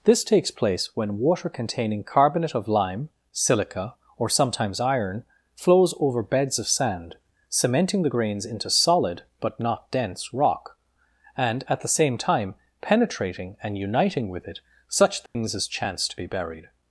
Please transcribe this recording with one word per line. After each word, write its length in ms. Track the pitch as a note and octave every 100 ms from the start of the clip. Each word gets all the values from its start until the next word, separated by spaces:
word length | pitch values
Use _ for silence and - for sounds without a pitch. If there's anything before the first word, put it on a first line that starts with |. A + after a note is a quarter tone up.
This 200 | - -
takes 260 | - C3 -
place 400 | - A2 F2+ -
when 240 | - G#2+ G2+
water 280 | C3+ F3+ E3
containing 560 | - A2+ - A2+ G#2+
carbonate 520 | - C#3+ C#3+ E3 E3
of 120 | A#2+ G#2
lime, 420 | G#2+ F#2 F#2+ D3+ _ _
silica, 640 | - - A#2+ F#2+ G#2+ A2 - _ -
or 120 | A2+
sometimes 500 | - C3 - G#2+ F#2+
iron, 440 | B2 C3+ G2 G2+ - _ _
flows 380 | - - F3+ F3+ -
over 240 | C#3+ A#2+
beds 340 | G#2 C3 C#3 -
of 100 | G#2
sand, 480 | - B2+ F2+ E2+ - _ _ _
cementing 520 | - B2+ B2+ F#3 G3+
the 80 | D3+
grains 360 | A#2+ A2 G#2
into 240 | G2+ A2 G#2+
solid 520 | - - F3 G#2 F2 - _
but 200 | A2 -
not 320 | A#2 G#2+ _
dense 420 | C3 G#2+ F2+ -
rock, 420 | C3 C#3+ - - _ _ _ _ _ _ -
and 260 | B2 A#2+ -
at 120 | C3+
the 60 | -
same 300 | - D3+ A#2+
time 380 | - D#3 G2 - _ _
penetrating 760 | - A3 A#3 - F#2+ F2+ F#2 -
and 160 | A2 G2
uniting 520 | G2 A#2+ G3 D3+ G#2
with 180 | F2+ -
it 120 | - _ _ _
such 320 | - G3 -
things 320 | - A#2+ A2
as 140 | G2+ -
chance 400 | - G#2+ F2 -
to 100 | -
be 80 |
buried. 400 | F2+ F#2+ E2+ D#2+ - _ _